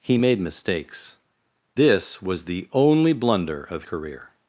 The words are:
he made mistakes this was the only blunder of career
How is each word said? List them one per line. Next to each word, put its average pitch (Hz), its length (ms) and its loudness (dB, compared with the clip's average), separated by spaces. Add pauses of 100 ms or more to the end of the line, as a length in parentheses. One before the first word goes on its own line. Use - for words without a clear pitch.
he 127 140 2
made 123 240 4
mistakes - 760 -6 (580)
this 123 440 2
was 90 240 -4
the 90 300 -6
only 156 400 4
blunder 92 480 0
of 82 220 -10
career 78 480 -10 (180)